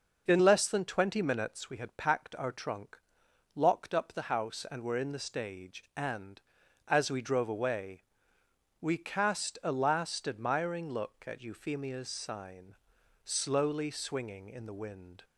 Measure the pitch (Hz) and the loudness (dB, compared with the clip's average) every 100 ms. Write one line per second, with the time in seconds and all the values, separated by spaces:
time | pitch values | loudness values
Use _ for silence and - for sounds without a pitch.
0 | _ _ - 180 190 202 - 202 180 - | _ _ 4 8 10 8 6 0 2 2
1 | 190 214 156 117 107 - - 127 120 - | 2 2 2 0 -2 -6 -12 -10 -10 -2
2 | 151 156 - - 131 - - 104 101 - | 2 2 -2 -6 -6 -4 -6 -6 -8 -20
3 | _ _ _ _ _ - 151 - - 170 | _ _ _ _ _ 4 4 4 0 -2
4 | - - - 120 110 - - 127 117 120 | -2 -10 -2 0 0 -6 -10 -6 -2 -2
5 | 139 143 - 139 107 95 92 - _ - | -2 -6 -6 -6 -6 -8 -14 -16 _ -6
6 | 143 110 98 98 _ _ _ _ - 151 | -4 -4 -10 -18 _ _ _ _ 2 4
7 | 143 131 120 131 113 107 127 110 98 95 | 4 -2 2 2 2 0 0 0 -4 -14
8 | _ _ _ _ _ _ _ _ 160 165 | _ _ _ _ _ _ _ _ -2 -2
9 | - 190 208 190 - - 175 131 135 160 | -2 0 2 0 -6 -4 -2 2 4 4
10 | 165 - 147 107 120 143 175 170 165 127 | 0 -4 -6 -2 0 2 0 -4 -4 -4
11 | 107 _ - 113 120 104 - 143 135 127 | -4 _ -12 -10 -10 -8 -6 -4 -4 -6
12 | 127 - - 107 92 92 92 101 _ _ | -8 -8 -6 -8 -8 -14 -20 -20 _ _
13 | _ _ - - - 139 151 151 151 - | _ _ -6 -4 2 2 2 0 -4 -6
14 | - 135 117 98 98 127 110 101 107 95 | -6 -4 -6 -10 -12 -12 -10 -8 -8 -10
15 | 90 90 - | -16 -20 -20